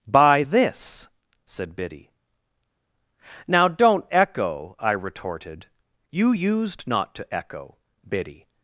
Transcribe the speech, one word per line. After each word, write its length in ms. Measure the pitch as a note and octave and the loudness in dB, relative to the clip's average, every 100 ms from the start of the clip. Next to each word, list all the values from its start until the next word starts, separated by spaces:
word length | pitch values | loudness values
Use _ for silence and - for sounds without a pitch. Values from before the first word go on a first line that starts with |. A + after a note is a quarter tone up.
| - | 4
"By 340 | C#3 D3 C#3+ | 6 6 4
this?" 680 | C#3 G#3+ B3+ - - - - _ _ _ | 2 0 0 -4 -16 -16 -20 _ _ _
said 300 | _ - F2+ | _ -12 -10
Biddy. 380 | F#2 F2 D2+ _ _ _ _ _ _ _ _ _ _ _ _ - - - | -8 -10 -10 _ _ _ _ _ _ _ _ _ _ _ _ -20 -20 0
"Now, 220 | F3 F3+ | 2 2
don't 360 | E3 A#3 G3 - | 4 4 4 0
echo," 640 | F3 F#3+ - F#2 D2 E2 - | 2 2 0 -4 -6 -12 -4
I 140 | A2 | -2
retorted. 760 | G2+ F#2 - F#2+ E2+ E2+ D#2+ - _ _ _ _ | -2 -4 -10 -10 -10 -12 -16 -20 _ _ _ _
"You 220 | E3 A#3 | -2 0
used 560 | G#3+ F#3 A3 A3 - - | 0 0 -2 -4 -8 -4
not 260 | A2 - | -4 -4
to 200 | - - | -10 -8
echo, 440 | F2 - D2+ C#2 _ _ _ - | -8 -8 -16 -16 _ _ _ -8
Biddy." 400 | G2 D2+ D2 _ _ | -6 -6 -14 _ _